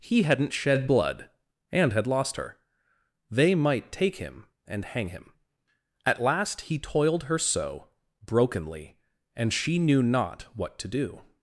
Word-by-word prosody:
He 235 -2 +3
hadn't 145 -2 +2
shed 135 -1 +1
blood 135 - +1 0.4
and 175 - +4
had 110 +3 0
lost 135 +1 0
her. - - -9 0.7
They 150 - +5
might 145 - +1
take 190 0 0
him 65 - -12 0.2
and 100 -3 -7
hang 110 -1 -5
him. 90 - -16 0.7
At - - +2
last 150 +12 +1
he 155 -2 -4
toiled 155 +4 +1
her 160 - 0
so, 165 0 -1 0.4
brokenly, 80 -10 -1 0.4
and 115 -2 -1
she 160 +3 +1
knew 145 -6 +4
not 125 0 0
what - - -8
to - - -7
do. - - -5
135 Hz, 150 wpm, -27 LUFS, 120-160 Hz, 0.7 s, They